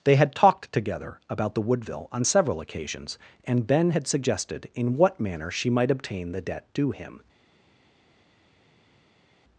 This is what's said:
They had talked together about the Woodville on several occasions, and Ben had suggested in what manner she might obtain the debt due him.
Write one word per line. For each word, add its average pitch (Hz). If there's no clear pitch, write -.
They 139
had 143
talked -
together 87
about 107
the 117
Woodville 107
on 123
several 120
occasions, 71
and 123
Ben 165
had 160
suggested 113
in 123
what 175
manner 87
she -
might 123
obtain 95
the 92
debt -
due 143
him. -